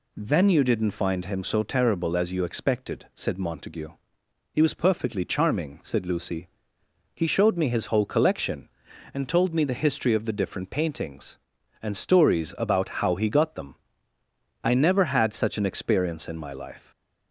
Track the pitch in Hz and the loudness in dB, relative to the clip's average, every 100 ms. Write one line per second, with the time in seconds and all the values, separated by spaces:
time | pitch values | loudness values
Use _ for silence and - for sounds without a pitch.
0 | _ - 104 151 202 165 127 113 110 - | _ -12 0 2 4 4 4 2 0 0
1 | 95 95 90 95 92 107 104 135 123 95 | 0 0 -2 -4 0 -2 0 0 2 2
2 | 85 87 90 92 87 - - 123 - 78 | 0 0 -2 -2 -4 -2 -2 -2 -4 -10
3 | - - - 90 87 82 - 82 76 - | -10 -6 -4 -2 -4 -6 -10 -10 -10 -12
4 | _ _ _ _ _ - 156 - 185 180 | _ _ _ _ _ 2 2 2 0 0
5 | 120 101 87 - 165 107 73 73 - 107 | -2 -4 -2 0 0 0 -4 -10 -4 -4
6 | 90 85 - 82 - _ _ _ _ _ | -2 -4 -4 -8 -8 _ _ _ _ _
7 | _ _ 165 - 214 175 139 117 - 107 | _ _ -2 4 2 2 0 0 0 0
8 | 101 - 143 202 - 73 - _ _ - | 2 2 2 0 -6 -6 -10 _ _ -20
9 | - 139 135 175 180 160 143 123 151 - | -10 -6 0 2 2 2 0 0 -2 0
10 | 131 110 113 104 92 98 92 147 160 139 | 0 2 0 -2 -2 -4 -6 -2 -4 -4
11 | 78 65 - - _ _ _ _ 107 101 | -8 -8 -16 -16 _ _ _ _ -6 -4
12 | - 185 139 85 78 - 107 95 95 - | 4 6 6 4 0 -6 0 0 0 -2
13 | 101 90 110 139 160 - 71 - _ _ | 0 0 2 2 0 -4 -12 -16 _ _
14 | _ _ _ _ _ _ 120 123 156 190 | _ _ _ _ _ _ 0 2 4 2
15 | 156 127 113 - 107 - 98 - - 101 | 2 2 2 0 -2 0 -2 -2 0 2
16 | 90 80 - 82 73 67 67 - - _ | 0 -4 -8 -8 -8 -10 -12 -14 -20 _
17 | _ _ _ | _ _ _